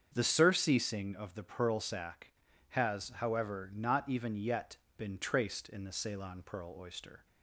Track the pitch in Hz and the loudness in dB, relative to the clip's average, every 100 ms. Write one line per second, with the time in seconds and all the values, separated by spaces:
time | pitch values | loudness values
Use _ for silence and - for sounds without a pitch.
0 | _ 120 117 - 170 185 - 127 - 107 | _ 2 2 8 8 8 4 4 4 -2
1 | 98 95 104 107 95 - 120 107 - 98 | -4 -6 -8 -8 -10 2 4 4 0 -4
2 | 85 - - _ _ _ _ 135 117 101 | -6 -10 -20 _ _ _ _ 0 2 0
3 | - - 117 113 107 98 95 101 117 139 | -6 -4 0 0 0 -4 -6 -2 2 2
4 | 139 127 117 104 107 117 - - _ - | 2 -2 -2 -2 0 -2 -4 -18 _ -8
5 | 107 95 - 135 104 - - 98 98 - | -6 -4 0 2 0 -4 -10 -10 -8 -6
6 | 110 101 95 90 - 101 85 90 90 - | -4 -4 -8 -10 -10 -8 -8 -10 -10 -12
7 | - - _ _ | -14 -20 _ _